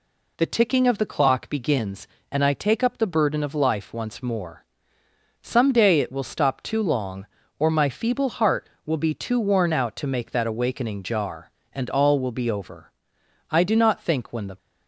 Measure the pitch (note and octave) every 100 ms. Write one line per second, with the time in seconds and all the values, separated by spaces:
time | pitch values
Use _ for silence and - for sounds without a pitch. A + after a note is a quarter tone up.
0 | _ _ _ _ E3 - A#3 C4 B3+ G#3+
1 | G#3 - C#3+ C3 - C#3+ B2 C#3 G#2 G2
2 | - _ _ C#3 C#3+ C#3+ G#3 A3 B3 _
3 | G#3 D#3+ D3 D3+ D3 D3 C3+ G#2+ - A#2
4 | A2 - B2 A2+ F2 D#2+ _ _ _ _
5 | _ _ _ _ - A#3 C4+ A#3 G#3 D#3+
6 | B2+ C3+ C3 - C#3 - - A3 G3+ B2
7 | G2 F#2+ G2 _ _ _ D#3+ D#3 C#3+ -
8 | A3+ B3 C4+ - G#3 A#2 _ _ - D#3
9 | D#3 D3 - B3 G3+ F#3+ E3+ D3+ A#2+ -
10 | C#3 C3 - B2 A2+ A2 B2 - A#2 G2+
11 | F#2+ A2+ G2+ E2 - _ _ - B2+ C3+
12 | C#3+ C#3+ C3 A#2 A#2+ G#2 F#2+ E2+ - _
13 | _ _ _ _ _ D#3+ F3+ A3 A3+ -
14 | - C#3+ - A#2 G2 F#2 _ _